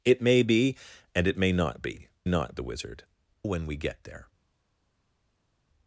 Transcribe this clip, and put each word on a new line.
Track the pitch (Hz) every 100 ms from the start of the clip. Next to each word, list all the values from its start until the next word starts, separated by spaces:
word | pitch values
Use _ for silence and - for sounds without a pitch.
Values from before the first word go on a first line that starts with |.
"It | 123 123
may | 120 123
be, | 113 113 131 127 - - _
and | 90 90
it | -
may | 92
not | 90 80 -
be," | 60 - - _ 92
not | 87 65 -
the |
Wizard. | 62 57 53 58 _ _ _ _
"When | 107 87 78
we | 73
get | 73 -
there." | - - - _ _ _ _ _ _ _ _ _ _ _ _ _ _ _